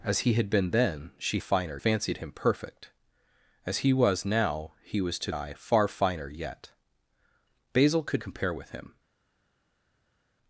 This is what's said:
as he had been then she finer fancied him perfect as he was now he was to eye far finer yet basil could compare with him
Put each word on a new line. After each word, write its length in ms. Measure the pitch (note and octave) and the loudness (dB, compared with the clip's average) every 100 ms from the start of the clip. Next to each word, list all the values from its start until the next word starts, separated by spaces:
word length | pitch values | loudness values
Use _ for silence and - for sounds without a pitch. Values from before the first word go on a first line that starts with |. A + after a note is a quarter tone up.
as 160 | A2 G2 | 0 0
he 140 | B2+ | 2
had 160 | A2+ G#2 | 2 2
been 220 | G#2 F#2 | 2 2
then 400 | A2+ G#2 D#2 D2 _ | 2 2 -2 -10 _
she 220 | - G2+ | -4 -4
finer 400 | - F#2+ F2 D2 | 0 0 0 -2
fancied 420 | A2+ A2 - F2 | 0 0 -2 -6
him 140 | D#2 | -8
perfect 600 | - A#2+ - - _ - _ _ _ _ _ _ _ - | -2 0 0 -8 _ -20 _ _ _ _ _ _ _ -6
as 140 | - | 0
he 120 | C3+ | 2
was 320 | C3 A2+ F#2 | 6 4 2
now 480 | G2 A2 G2 D#2 D#2 _ | 0 0 0 -2 -8 _
he 180 | - G#2 | -4 -2
was 180 | F2+ - | -2 -2
to 120 | - | -4
eye 220 | D#2 D2 C#2+ | -4 -6 -12
far 320 | - A2+ G#2 | 0 2 2
finer 400 | - F#2+ E2+ C#2+ | 2 0 0 -8
yet 420 | D2+ D#2 - - _ _ _ _ _ _ _ _ _ _ | -8 -8 -10 -20 _ _ _ _ _ _ _ _ _ _
basil 300 | B2 D3 D#3+ | 4 4 4
could 200 | D3 - | 0 -4
compare 340 | - - F#2 | -4 -4 -4
with 160 | D#2 - | -4 -8
him 240 | - - _ _ _ _ _ _ _ _ _ _ _ _ _ _ _ | -14 -14 _ _ _ _ _ _ _ _ _ _ _ _ _ _ _